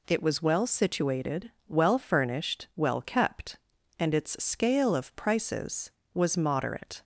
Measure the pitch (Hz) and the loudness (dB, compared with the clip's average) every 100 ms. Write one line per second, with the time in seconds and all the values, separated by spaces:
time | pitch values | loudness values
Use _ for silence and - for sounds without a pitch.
0 | - 254 160 147 160 165 240 - 185 - | 0 0 2 0 2 2 0 0 0 0
1 | 139 131 131 151 233 _ _ 151 165 254 | -2 -2 -4 -6 -8 _ _ 2 4 2
2 | - 156 123 127 - - - - 147 120 | 2 2 2 -2 -6 -8 -10 -2 0 0
3 | - 254 - - - - _ _ _ - | -2 0 0 -2 -16 -16 _ _ _ -4
4 | 165 156 - - - - 233 269 262 151 | 0 0 -2 -2 -2 0 2 4 2 0
5 | - - - 220 - - - - - _ | -2 -6 -2 0 -2 -4 -6 -8 -10 _
6 | _ 180 175 180 151 139 117 - - - | _ 0 0 2 0 0 -2 -6 -12 -16